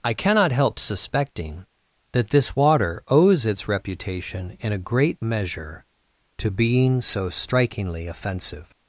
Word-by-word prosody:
I 120 -2 -1
cannot 205 - +3
help 135 +2 0
suspecting, 95 - 0 0.5
that 120 -4 -1
this 145 -4 +3
water 135 - +2
owes 165 +1 +5
its 105 -3 -2
reputation 95 -2 -6
in 110 -3 -4
a 105 - -3
great 125 - -1
measure 90 -8 -5 0.5
to 110 - -2
being 125 +5 +2
so 100 -5 +2
strikingly 95 -5 -1
offensive. 90 +2 -4
110 Hz, 130 wpm, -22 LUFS, 95-130 Hz, 0.5 s, owes